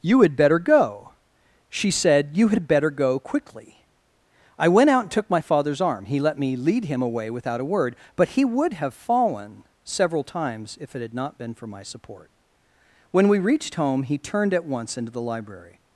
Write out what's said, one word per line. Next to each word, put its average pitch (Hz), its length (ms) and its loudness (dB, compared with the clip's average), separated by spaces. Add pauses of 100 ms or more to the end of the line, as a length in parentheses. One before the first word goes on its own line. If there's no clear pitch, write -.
"You 233 200 4
had 160 140 6
better 147 220 4
go," 170 560 2 (560)
she - 220 -2
said. 143 440 2
"You 220 120 4
had 185 200 0
better 151 220 2
go 135 300 -2
quickly." - 680 -10 (720)
I 156 100 2
went 220 220 6
out 262 140 2
and 180 80 -12
took - 180 -2
my 175 120 0
father's 147 400 0
arm. 123 240 -2
He 135 140 -2
let 147 200 0
me 135 160 -2
lead 175 300 -2
him 135 160 -4
away 117 280 -4
without 120 320 -6
a 131 40 -6
word; 147 300 -2 (200)
but 180 140 2
he 262 140 0
would 269 300 0
have 151 220 -6
fallen 117 680 -4 (200)
several 165 400 -2
times 120 580 -8
if 143 140 -16
it 127 60 -8
had 113 120 -10
not 131 240 -6
been 117 160 -10
for 113 140 -14
my 101 160 -14
support. 98 480 -18 (800)
When 196 160 6
we 202 120 6
reached 233 360 -2
home 135 280 0
he 143 140 -2
turned 202 380 -2
at 170 100 -2
once 123 320 -6
into 117 140 -8
the 120 100 -8
library. 104 600 -10 (140)